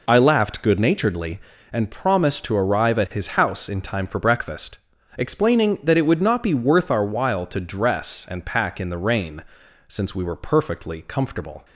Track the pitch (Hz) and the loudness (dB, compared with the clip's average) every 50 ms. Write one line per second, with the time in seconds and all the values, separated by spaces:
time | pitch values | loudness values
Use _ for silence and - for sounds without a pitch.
0 | _ - 120 123 127 147 151 123 104 - - - - 110 98 87 104 131 202 190 | _ 6 6 6 6 6 6 4 0 -2 -4 0 2 2 4 4 4 2 2 2
1 | - 107 87 85 82 82 92 101 - - _ _ _ _ - 117 110 104 - - | 0 -2 -2 -2 -6 -6 -8 -10 -12 -20 _ _ _ _ -4 -4 -4 -4 -6 -4
2 | - 185 196 190 170 143 139 - - - 113 101 95 95 101 104 113 117 113 113 | 0 2 2 4 4 2 0 -2 -2 0 0 2 2 2 2 2 2 2 2 2
3 | 98 - - 107 95 - - 196 170 107 92 - - - 101 95 95 - - 98 | 0 -2 -2 -6 -6 -2 0 0 0 2 0 -4 -4 -4 -4 -6 -6 -4 -4 -4
4 | 92 - - 98 90 113 117 - - - 76 - - - - _ _ _ _ _ | -4 -4 -4 0 2 2 2 2 -2 -10 -8 -8 -8 -10 -10 _ _ _ _ _
5 | _ _ - - 123 123 - - 202 226 240 233 220 208 202 - - 165 160 165 | _ _ -6 -6 -4 -4 -2 0 2 4 4 4 4 2 0 0 2 2 4 4
6 | 156 156 165 160 190 214 240 240 233 214 156 123 117 135 156 180 170 - 131 107 | 4 4 2 4 2 0 0 0 0 0 0 2 2 4 4 4 2 2 0 0
7 | 104 104 104 113 131 131 107 90 90 - - 101 90 85 - 98 110 123 101 80 | 0 -2 -2 -2 0 0 0 -2 -4 -4 -6 -6 -6 -6 -4 0 0 0 0 0
8 | - - - - - - 90 90 - - - 120 107 92 - - 95 87 87 85 | -4 -6 -6 -6 -8 -8 -10 -8 -8 -4 -4 -2 -2 -2 -6 -6 -6 -6 -4 -2
9 | 90 110 120 113 90 80 73 76 - - - _ - _ _ _ _ _ - - | -2 0 0 0 -2 -6 -10 -16 -18 -20 -20 _ -20 _ _ _ _ _ -6 -4
10 | 98 90 - 95 90 87 82 - - - 151 147 143 - 85 - - 90 82 80 | -4 -4 -4 -4 -4 -4 -6 -8 -4 0 0 0 0 0 -8 -8 -8 -12 -12 -10
11 | - - - 135 135 120 - - 78 78 73 73 _ _ _ | -12 -8 -4 -4 -4 -4 -4 -10 -10 -10 -14 -16 _ _ _